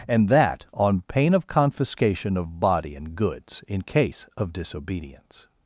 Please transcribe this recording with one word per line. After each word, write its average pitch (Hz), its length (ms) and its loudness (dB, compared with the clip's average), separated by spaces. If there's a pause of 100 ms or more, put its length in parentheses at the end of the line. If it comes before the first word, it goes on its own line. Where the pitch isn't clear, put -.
And 113 220 4
that, 120 440 2
on 101 340 2
pain 147 260 2
of 190 140 0
confiscation 117 880 0
of 85 220 -6
body 82 360 0
and 78 200 -12
goods - 520 -4
in 98 160 -4
case - 440 -2 (100)
of 90 160 -4
disobedience." 80 920 -10 (180)